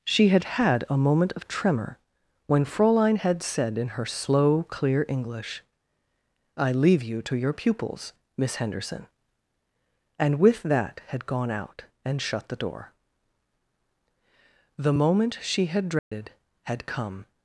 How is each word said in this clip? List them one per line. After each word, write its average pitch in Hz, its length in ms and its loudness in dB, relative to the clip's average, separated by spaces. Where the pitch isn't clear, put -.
She - 260 4
had 185 140 4
had 180 460 2
a 143 80 2
moment 147 360 2
of - 140 -12
tremor - 520 -2
when 143 180 4
Fräulein 220 520 2
had 180 280 0
said 113 340 -2
in 120 120 -2
her 117 160 -6
slow 147 580 2
clear 139 460 0
English, 117 540 -6
"I 131 160 0
leave 143 300 6
you 113 200 -6
to - 120 -4
your 127 180 0
pupils, - 600 -4
Miss 131 200 -2
Henderson," - 500 -6
and 147 200 2
with 220 220 6
that 135 460 0
had 127 180 -6
gone 123 240 -4
out - 360 -8
and 135 160 -2
shut - 280 -6
the 120 140 -6
door. 65 300 -8
The 147 160 2
moment 180 500 2
she - 260 0
had 185 200 -2
dreaded 107 440 -6
had 120 220 -6
come. 101 400 -6